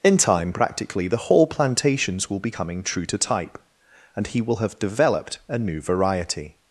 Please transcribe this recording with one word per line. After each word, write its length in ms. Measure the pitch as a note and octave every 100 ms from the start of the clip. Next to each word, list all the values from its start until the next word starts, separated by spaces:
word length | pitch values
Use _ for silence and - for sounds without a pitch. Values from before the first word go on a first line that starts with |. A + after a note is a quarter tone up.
In 140 | G3 G3
time 340 | - F2 F2
practically 600 | F2+ A#2+ - A2+ G2 F2+
the 80 | A#2
whole 280 | - F3
plantations 840 | D#3 - C#3 B2 D3 C3+ - F#2+ -
will 100 | G2+
be 120 | A2+
coming 340 | - E2+ F2
"true 240 | F#2 F#2+ E2
to 100 | G#2
type," 400 | - A2 E2+ - _ _ _ _ _
and 120 | - G#2+
he 160 | A#2+
will 140 | A#2 G#2+
have 220 | G#2+ -
developed 600 | G2+ A2 D3+ F2 - - -
a 100 | B2
new 220 | G#2 D#2
variety. 800 | D2 F#2 F#2+ F#2+ E2 - D2 _ _